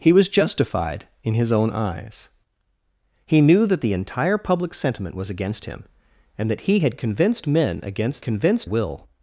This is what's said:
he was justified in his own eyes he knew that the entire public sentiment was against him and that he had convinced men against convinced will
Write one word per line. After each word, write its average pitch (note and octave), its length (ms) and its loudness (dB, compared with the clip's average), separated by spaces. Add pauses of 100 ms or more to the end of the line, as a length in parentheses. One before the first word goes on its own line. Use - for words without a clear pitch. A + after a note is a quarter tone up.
he E3 100 6
was F#3 180 6
justified G2 760 -2 (180)
in A2 120 -2
his A#2 160 2
own A2 200 2
eyes - 580 -6 (920)
he D#3 160 4
knew F3 280 6
that F#3+ 140 0
the G#2+ 120 0
entire B2+ 460 -2
public F3+ 340 -2
sentiment G#2 400 -4
was F#2 160 -8
against G2 360 -6
him - 200 -12 (540)
and A2 100 -2
that A2+ 120 -2
he G3+ 180 0
had D3+ 180 0
convinced D3+ 480 -2
men C#3+ 380 0
against A2 420 -4
convinced A#2+ 480 -2
will F2+ 420 -4 (160)